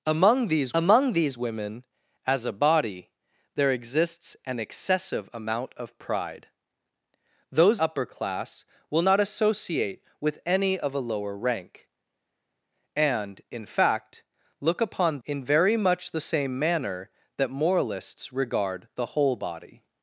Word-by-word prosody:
Among 200 +11 +5
these 145 -7 +1
among 215 +10 +5
these 150 -7 +1
women, 115 -1 -5 0.4
as 130 -2 +1
a - - -2
body, 110 - +2 0.4
there 140 -1 +3
exists 155 +8 -1
an 130 -2 -4
excessive 185 - 0
amount 115 +2 -4
of 120 -3 -11
pride. - - -5 1.0
Those 190 +5 +5
upper 160 -6 0
class - - -4 0.3
will 160 +3 +3
not 190 +2 +5
associate 205 - +1 0.2
with 150 0 -1
any 190 +1 +2
of 140 -4 -3
a 140 - 0
lower 105 -5 -4
rank, 115 -4 -4 1.1
and, 110 -10 0
in 110 -4 -9
fact, - - 0 0.3
look 165 +8 0
upon 175 -8 +1
in 140 -3 -5
very 175 - +4
much 185 -4 +1
the 160 - -3
same 140 -5 0
manner 130 - -1 0.3
that 135 -2 +1
moralists 135 - -1
regard 100 -8 -2
the 120 -1 -2
whole 140 -3 +1
body. 85 -1 -9
140 Hz, 130 wpm, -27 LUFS, 120-170 Hz, 1.1 s, Among